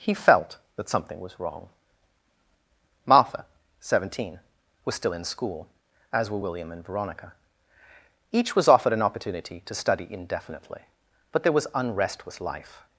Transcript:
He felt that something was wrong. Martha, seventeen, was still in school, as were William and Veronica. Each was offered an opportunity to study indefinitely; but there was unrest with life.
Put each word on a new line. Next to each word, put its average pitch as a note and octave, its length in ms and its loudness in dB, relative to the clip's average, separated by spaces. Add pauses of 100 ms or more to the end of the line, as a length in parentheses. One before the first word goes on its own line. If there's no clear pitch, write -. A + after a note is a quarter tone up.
He G#3 140 0
felt - 420 4 (200)
that G#2 120 -8
something E2 300 -2
was F#2 200 -14
wrong. E2 280 -8 (1400)
Martha, C3 400 6 (340)
seventeen, F#2+ 600 -2 (440)
was B2+ 120 -4
still G2 180 -2
in E2+ 100 -8
school, E2+ 440 -8 (440)
as A2+ 160 0
were G#2 120 -6
William E2+ 340 -6
and E2+ 140 -12
Veronica. F#2 480 -8 (1000)
Each A#3+ 240 0
was E3+ 140 6
offered B2 240 6
an A2 80 0
opportunity F#2 640 -4
to - 80 -14
study - 360 -2
indefinitely; F2+ 760 -10 (480)
but D#3 100 0
there E3+ 80 4
was D3 220 0
unrest A2 520 -2
with - 140 -16
life. D2+ 460 -10 (140)